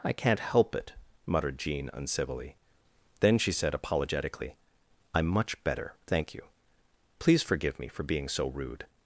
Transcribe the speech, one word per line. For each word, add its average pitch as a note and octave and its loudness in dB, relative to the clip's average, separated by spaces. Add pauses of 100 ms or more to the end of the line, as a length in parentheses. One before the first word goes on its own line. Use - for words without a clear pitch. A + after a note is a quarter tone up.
"I - 0
can't A2+ 2
help - 4
it," - -6 (320)
muttered D2 0
Jean C#2+ -4
uncivilly. C2+ -6 (640)
Then A2 8
she G#2 2
said D#2 0
apologetically, C#2 -2 (600)
"I'm E2 4
much G2+ 0
better, - -4 (140)
thank D#2+ 0
you. - -12 (800)
Please E3 4
forgive D2 -2
me B1+ -8
for - -10
being D2 -2
so C2+ -2
rude." C2 -8 (200)